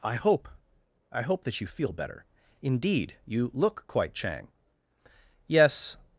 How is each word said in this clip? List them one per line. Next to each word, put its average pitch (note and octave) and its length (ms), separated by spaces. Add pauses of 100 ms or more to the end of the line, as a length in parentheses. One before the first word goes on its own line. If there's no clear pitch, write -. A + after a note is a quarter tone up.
"I A2+ 120
hope F#3+ 320 (640)
I A#2+ 100
hope C#3+ 220
that A#2+ 180
you G2+ 60
feel A#2 260
better. D#2+ 320 (380)
Indeed, C3 540 (100)
you A#2 280
look G3 320
quite F2+ 280
chang!" D2+ 340 (1000)
"Yes. D3+ 500 (220)